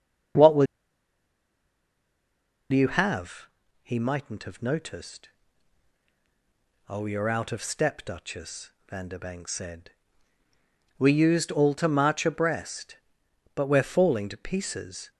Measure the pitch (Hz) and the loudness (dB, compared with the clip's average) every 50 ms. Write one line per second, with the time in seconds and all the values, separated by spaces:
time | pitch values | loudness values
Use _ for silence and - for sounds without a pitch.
0 | _ _ _ _ _ _ _ 143 147 156 156 147 139 - _ _ _ _ _ _ | _ _ _ _ _ _ _ 8 8 10 10 6 2 2 _ _ _ _ _ _
1 | _ _ _ _ _ _ _ _ _ _ _ _ _ _ _ _ _ _ _ _ | _ _ _ _ _ _ _ _ _ _ _ _ _ _ _ _ _ _ _ _
2 | _ _ _ _ _ _ _ _ _ _ _ _ _ _ 131 135 135 131 - - | _ _ _ _ _ _ _ _ _ _ _ _ _ _ 4 4 4 4 4 2
3 | 185 208 156 92 90 - - - - _ _ _ _ _ _ _ _ - 127 117 | 2 2 2 -4 -6 -10 -16 -20 -20 _ _ _ _ _ _ _ _ -4 -2 0
4 | 117 127 143 143 - _ 113 95 - 107 95 - 113 120 147 160 156 - - 87 | 0 0 -2 -2 -4 _ -12 -10 -10 -14 -12 -6 -4 -4 -4 -4 -6 -10 -14 -14
5 | - - - - - - _ _ _ _ _ _ _ _ _ _ _ _ _ _ | -14 -16 -20 -20 -20 -20 _ _ _ _ _ _ _ _ _ _ _ _ _ _
6 | _ _ _ _ _ _ _ _ _ _ _ _ _ _ _ _ _ - 101 104 | _ _ _ _ _ _ _ _ _ _ _ _ _ _ _ _ _ -12 -10 -8
7 | 104 104 101 101 104 110 113 113 113 - 120 107 - - - - 156 147 - - | -6 -6 -4 -4 -2 -2 -2 -4 -4 -6 -8 -10 -8 -10 -4 -2 -2 -2 -2 -6
8 | - - 92 82 _ - - 90 80 - - - - - _ _ _ _ 101 95 | -12 -12 -12 -12 _ -14 -14 -14 -14 -14 -16 -16 -18 -20 _ _ _ _ -12 -12
9 | 92 87 92 87 92 90 87 87 85 - - - 98 87 85 85 87 - _ _ | -10 -10 -12 -12 -12 -12 -12 -12 -12 -12 -10 -10 -10 -12 -12 -16 -18 -20 _ _
10 | _ _ _ _ _ _ _ _ _ _ _ _ _ _ _ _ _ _ _ _ | _ _ _ _ _ _ _ _ _ _ _ _ _ _ _ _ _ _ _ _
11 | 131 139 143 151 160 160 170 170 151 - 160 156 147 143 143 - 170 165 147 143 | 2 4 4 4 4 4 2 0 -2 -2 0 2 2 2 2 0 -2 0 2 2
12 | 139 151 151 - - 165 151 - 165 165 151 98 85 - - - - - - _ | 2 2 0 0 -4 -4 -2 0 -2 -2 -2 -4 -8 -12 -14 -16 -16 -18 -20 _
13 | _ _ _ _ _ _ _ _ _ _ _ - 143 135 143 139 127 - - 180 | _ _ _ _ _ _ _ _ _ _ _ -4 0 4 4 4 4 4 2 4
14 | 185 175 131 107 101 101 98 - _ - 185 190 196 - - 98 95 92 92 - | 4 4 4 0 -2 -6 -10 -12 _ -6 -4 -4 -4 -6 -10 -10 -12 -12 -14 -16
15 | - - _ | -18 -18 _